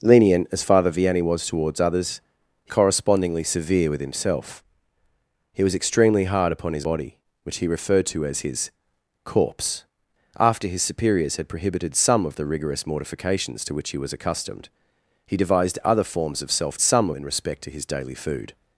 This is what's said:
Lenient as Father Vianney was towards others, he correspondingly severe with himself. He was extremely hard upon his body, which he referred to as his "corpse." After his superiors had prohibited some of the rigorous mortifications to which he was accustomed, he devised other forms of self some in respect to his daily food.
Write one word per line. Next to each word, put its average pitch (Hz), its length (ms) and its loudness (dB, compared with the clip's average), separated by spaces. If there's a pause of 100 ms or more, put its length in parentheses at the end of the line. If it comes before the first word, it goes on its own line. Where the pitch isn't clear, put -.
Lenient 104 480 8
as - 120 -4
Father 92 260 6
Vianney 90 320 0
was 85 240 -2
towards 78 340 -4
others, 87 420 -2 (440)
he - 80 -16
correspondingly 95 760 2
severe 85 460 0
with 73 120 -2
himself. 71 640 -6 (920)
He 95 80 0
was 95 100 2
extremely 107 520 4
hard 92 280 0
upon 80 220 -6
his 73 100 -6
body, 78 340 -4 (260)
which - 140 -10
he 87 100 -2
referred 92 400 0
to 76 200 -4
as 71 140 -6
his 65 300 -6 (540)
"corpse." - 600 -2 (540)
After 113 280 4
his 90 160 -4
superiors 95 540 0
had 78 120 -8
prohibited 87 460 -4
some 110 320 2
of 69 80 -6
the 76 100 -6
rigorous 73 400 -4
mortifications 76 800 -4
to - 80 -8
which 76 160 -6
he - 80 -8
was 69 160 -6
accustomed, - 560 -6 (560)
he 98 140 -4
devised 90 440 2
other 110 200 2
forms 76 400 -4
of 71 80 -10
self 73 280 -4
some 113 360 2
in 71 100 -10
respect - 380 -6
to 69 80 -14
his 71 160 -10
daily 65 260 -8
food. 65 400 -6 (240)